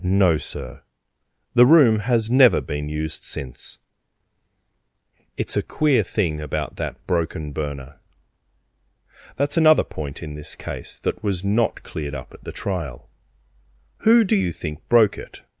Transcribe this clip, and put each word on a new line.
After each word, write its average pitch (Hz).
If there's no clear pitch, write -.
"No, 92
sir. 65
The 120
room 127
has 113
never 117
been 73
used 78
since." -
"It's -
a 104
queer 139
thing 80
about 76
that 76
broken 82
burner. 71
That's -
another 156
point 73
in 76
this 73
case -
that -
was 95
not 104
cleared 73
up 64
at -
the 80
trial. 78
Who 226
do 175
you 92
think 78
broke 113
it?" -